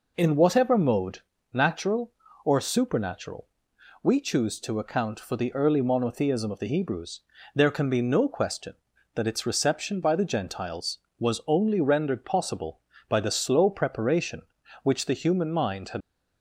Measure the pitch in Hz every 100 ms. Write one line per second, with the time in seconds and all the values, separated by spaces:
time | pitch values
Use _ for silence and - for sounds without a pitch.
0 | _ - 165 147 175 254 254 233 147 104
1 | 92 - _ _ _ 120 143 - 190 226
2 | 233 _ _ - - 139 - - 254 131
3 | 98 85 - - _ _ _ _ - -
4 | 165 269 - 143 110 - - 110 107 131
5 | 110 104 - 123 120 139 147 151 127 127
6 | 123 - 143 123 107 101 104 156 190 90
7 | 85 - _ - - 139 147 - 139 127
8 | 123 151 277 - 95 - - - _ _
9 | _ - 110 - 120 - 143 151 - 196
10 | 160 165 202 113 92 - 90 85 - -
11 | _ _ 117 113 - 160 220 208 139 147
12 | 151 127 - 185 - 98 80 - _ -
13 | _ 110 104 - - 131 196 196 139 -
14 | 113 170 - - _ _ _ - 139 135
15 | - 131 160 180 160 165 117 95 98 113
16 | - _ _ _